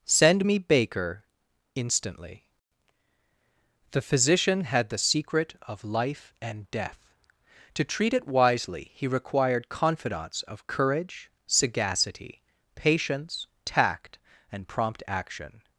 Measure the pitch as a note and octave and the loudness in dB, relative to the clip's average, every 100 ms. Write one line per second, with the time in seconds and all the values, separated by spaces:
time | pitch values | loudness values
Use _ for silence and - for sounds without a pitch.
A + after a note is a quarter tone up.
0 | - - D#3+ G3 G3 G#3 - C#3+ A2 G2+ | 0 6 6 6 4 0 4 4 4 -2
1 | F2 F#2+ _ _ _ _ _ - A#2+ - | -6 -8 _ _ _ _ _ -6 -2 -2
2 | G#2 - E2+ F#2+ _ _ _ _ _ _ | -2 -10 -16 -16 _ _ _ _ _ _
3 | _ _ _ _ _ _ _ _ _ C#3 | _ _ _ _ _ _ _ _ _ -6
4 | - C#3 B2+ F3+ G3 F#3+ D#3+ C3 A#2 G#2+ | 0 2 6 4 4 0 0 0 0 -2
5 | - D3+ - D#3 - - - G#2+ G#2+ A2 | 0 0 0 -2 -2 -10 -14 -12 -4 -2
6 | B2+ D3 - _ A#2 G#2+ G2+ A2+ G2 - | -2 -6 -16 _ -12 -10 -8 -6 -6 -10
7 | _ _ _ _ _ - - - D3 - | _ _ _ _ _ -20 -12 -4 -4 0
8 | A3 B3+ - C3 B2 A#2+ - E2 - - | 0 0 0 4 4 4 -4 -10 -12 -6
9 | C3+ B2+ - C#3 C3 B2 A#2 - D#3+ D#3+ | -2 -2 -2 0 2 0 -4 -2 0 0
10 | A#2+ F2 E2 - - G#2 - - C3+ C#3+ | -6 -6 -8 -10 -12 -14 -8 -2 0 0
11 | F3+ - - _ - - C3 A2+ G2+ F#2 | -4 -14 -20 _ -2 0 2 0 -2 0
12 | G2+ - - - _ _ _ - D#3 D#3+ | -2 -4 -18 -18 _ _ _ 0 2 4
13 | - C#3 D#3+ - - _ - - A2+ E2 | 0 -6 -6 -12 -14 _ -2 2 2 0
14 | - - _ _ _ G2+ F#2+ - A2 A2 | -14 -20 _ _ _ -12 -6 -2 -2 -4
15 | - F#2+ - - C#2+ A2 _ | -6 -6 -6 -12 -14 -16 _